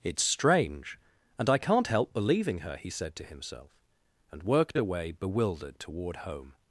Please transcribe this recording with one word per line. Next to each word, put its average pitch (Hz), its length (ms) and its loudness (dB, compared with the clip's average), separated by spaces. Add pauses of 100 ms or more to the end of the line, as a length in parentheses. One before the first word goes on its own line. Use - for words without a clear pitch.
"It's 87 200 -2
strange, 120 720 2 (400)
and 117 120 2
I 135 80 6
can't 220 300 2
help - 260 2
believing 120 460 0
her," 80 180 -8
he - 120 -10
said 80 280 -8
to 82 60 -12
himself, 69 480 -14 (600)
and 78 120 -12
worked 143 340 2
away, 87 340 0
bewildered, 92 680 -2
toward 85 380 -8
home. 69 360 -10 (160)